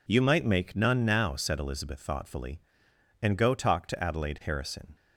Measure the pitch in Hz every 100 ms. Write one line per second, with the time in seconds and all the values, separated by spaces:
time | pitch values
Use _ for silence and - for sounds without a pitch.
0 | - 113 131 160 117 90 90 98 110 127
1 | 113 110 101 67 - 73 71 69 71 71
2 | - 71 - 71 62 80 _ _ _ _
3 | _ _ 107 95 117 131 117 85 - -
4 | 87 78 76 73 - 73 67 - - 78
5 | _